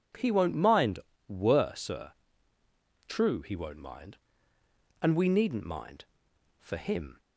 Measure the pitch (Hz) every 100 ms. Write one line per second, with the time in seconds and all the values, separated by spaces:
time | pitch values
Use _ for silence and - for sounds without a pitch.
0 | _ - 254 202 180 - 202 214 120 90
1 | - _ - 95 104 143 110 - - -
2 | - _ _ _ _ _ _ _ _ _
3 | - - 220 107 - 95 78 73 67 64
4 | 80 - _ _ _ _ _ _ _ _
5 | 160 160 185 190 220 113 85 78 57 71
6 | - _ _ _ _ _ - 85 - 202
7 | 71 - _